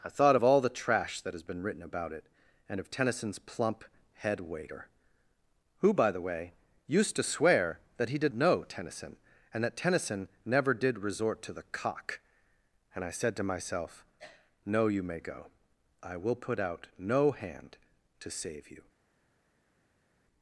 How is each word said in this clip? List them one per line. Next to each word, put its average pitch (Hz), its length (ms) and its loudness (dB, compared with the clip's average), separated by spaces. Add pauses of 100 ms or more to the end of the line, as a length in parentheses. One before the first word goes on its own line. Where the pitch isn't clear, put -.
I 87 60 -8
thought 143 260 8
of 120 100 6
all 135 180 8
the 123 80 2
trash - 520 0
that 92 120 -6
has 82 100 -10
been 90 180 -6
written 90 220 -6
about 82 300 -6
it 78 120 -12 (420)
and 101 120 -4
of 90 100 -10
Tennyson's 117 500 -2
plump - 440 -4 (320)
head 104 240 -2
waiter 80 480 -10 (920)
(who 202 140 4
by 120 180 4
the 90 100 -6
way 87 320 -6 (340)
used 196 300 2
to 127 60 -2
swear 113 560 2 (180)
that 117 120 0
he 143 80 -4
did 143 160 0
know 120 320 2
Tennyson - 500 -12 (380)
and 113 100 -2
that 117 140 -4
Tennyson 113 500 0 (180)
never 131 280 2
did 117 260 0
resort 101 440 -2
to 98 100 -12
the 78 180 -12
Cock) - 480 -6 (760)
and 92 100 -6
I 87 60 -6
said 110 260 -2
to 101 80 -2
myself: 90 600 -6 (600)
"No, 110 240 2
you 98 140 0
may 85 180 -6
go. 67 260 -12 (560)
I 90 140 -10
will 107 180 -2
put 120 240 -6
out 90 280 -4 (120)
no 131 320 4
hand 71 460 -12 (420)
to - 100 -12
save 78 420 -10
you." - 120 -18 (1600)